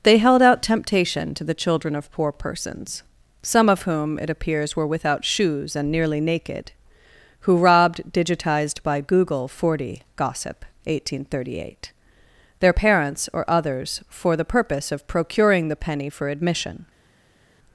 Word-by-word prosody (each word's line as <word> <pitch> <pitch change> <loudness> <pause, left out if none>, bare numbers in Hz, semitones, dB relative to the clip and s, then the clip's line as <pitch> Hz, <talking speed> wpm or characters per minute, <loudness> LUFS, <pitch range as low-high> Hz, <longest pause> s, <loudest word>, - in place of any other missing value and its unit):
They 220 0 +9
held 255 +3 +6
out 250 -2 +7
temptation 200 -5 0
to - - -7
the 165 +1 -2
children 160 -1 -2
of 145 0 -9
poor 155 -2 -2
persons, 145 - -9 0.4
some 225 -2 +5
of 195 -2 +3
whom, 155 -4 -2
it 155 - -5
appears, 150 -1 -3
were 155 -2 -1
without 155 -2 -2
shoes 155 -7 0
and 145 0 -3
nearly 160 -2 0
naked, 165 +1 -4 0.7
who 185 -4 +4
robbed 175 -1 +6
Digitized 160 -4 -1
by 145 -2 -1
Google 150 -5 +1
forty 155 -3 -3
GOSSIP. - - -6 0.2
Eighteen 140 -2 -4
thirty 130 -4 -7
eight - - -14 0.7
their 180 -1 +6
parents, 185 -8 +2
or - - -3
others, 150 -6 -1
for 170 -3 -1
the 165 - -2
purpose 150 - -1
of 145 0 -8
procuring 175 0 +2
the 150 - -4
penny 145 -3 -6
for 145 0 -6
admission. 165 +3 -4
160 Hz, 150 wpm, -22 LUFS, 145-180 Hz, 0.7 s, They